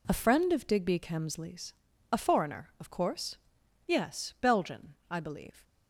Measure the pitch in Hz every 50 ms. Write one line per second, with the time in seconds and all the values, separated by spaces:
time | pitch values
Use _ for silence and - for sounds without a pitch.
0 | _ - 185 - - 226 247 311 359 359 339 262 - - 214 208 175 185 175 170
1 | - - 170 160 160 156 - - 160 175 180 175 - - - _ _ _ _ _
2 | _ _ - 320 - - 349 233 160 143 - - 156 - _ _ - - - -
3 | 175 196 320 - - - - _ _ _ _ _ _ _ _ _ _ - 349 277
4 | 165 - - - - - - _ - 247 233 202 160 - 127 - - 160 143 _
5 | _ _ 170 175 151 156 147 - 67 - - - - _ _ _ _